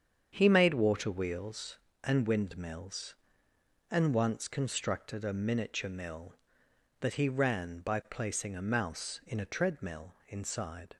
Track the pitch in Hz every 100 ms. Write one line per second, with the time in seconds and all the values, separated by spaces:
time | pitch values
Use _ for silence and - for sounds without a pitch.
0 | _ _ _ - 196 185 180 143 107 101
1 | 113 92 90 87 104 107 - - _ _
2 | - 135 113 110 98 92 85 82 92 -
3 | - - _ _ _ _ _ _ _ 170
4 | 160 113 113 110 - - 135 - - 92
5 | - 110 104 98 104 117 107 - 101 92
6 | 87 80 85 - _ _ _ _ _ _
7 | - - 143 131 135 104 87 85 95 107
8 | - - 110 - 104 92 98 120 90 80
9 | - - - 107 98 - 185 156 90 78
10 | 87 _ - 101 101 - 87 82 80